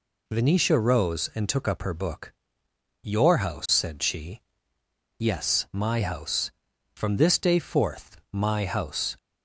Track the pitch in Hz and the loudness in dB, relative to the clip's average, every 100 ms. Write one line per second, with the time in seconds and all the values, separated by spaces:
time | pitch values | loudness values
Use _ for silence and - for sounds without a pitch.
0 | _ _ _ 110 127 180 - 143 110 127 | _ _ _ 0 4 4 4 4 4 4
1 | 90 82 - 110 104 139 - 92 98 85 | 2 0 -4 -2 -2 0 -2 -2 -4 -2
2 | 92 - - _ _ _ _ _ _ _ | -4 -6 -14 _ _ _ _ _ _ _
3 | 107 104 147 156 95 78 - - 85 76 | -2 4 4 4 0 -4 -2 -2 -2 -4
4 | - 85 78 - _ _ _ _ _ _ | -4 -4 -10 -14 _ _ _ _ _ _
5 | _ _ 113 85 - - - 98 107 117 | _ _ -2 -2 -2 -4 -4 -4 -2 0
6 | 92 78 80 - - _ _ _ _ - | -2 -6 -6 -6 -6 _ _ _ _ -6
7 | 104 101 170 - 175 175 - 151 95 - | -2 2 2 4 2 0 0 0 0 -2
8 | - - _ 101 107 107 98 104 78 - | -18 -20 _ -2 0 0 -2 -4 -4 -6
9 | - - _ _ | -8 -10 _ _